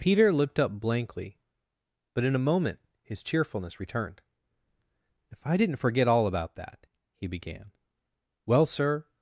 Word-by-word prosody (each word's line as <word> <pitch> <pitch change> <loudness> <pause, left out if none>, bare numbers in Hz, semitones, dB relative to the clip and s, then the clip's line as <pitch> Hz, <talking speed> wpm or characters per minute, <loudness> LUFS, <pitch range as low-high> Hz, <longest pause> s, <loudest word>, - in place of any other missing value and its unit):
Peter 200 +2 +6
looked 145 -2 0
up 145 -7 +3
blankly, 115 +1 -4 0.8
but 120 - 0
in 130 +1 +2
a 130 +1 +1
moment 165 +1 +1 0.2
his 105 -5 -11
cheerfulness 145 - -3
returned. - - -6 1.1
"If - - -23
I 165 +5 +2
didn't 180 - +1
forget 125 0 +3
all 115 -2 +5
about 85 -4 -4
that!" - - -15 0.3
he 95 - -8
began. 90 +2 -11 0.7
"Well, 125 +8 +6
sir 150 0 -1
130 Hz, 145 wpm, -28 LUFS, 110-155 Hz, 1.1 s, Peter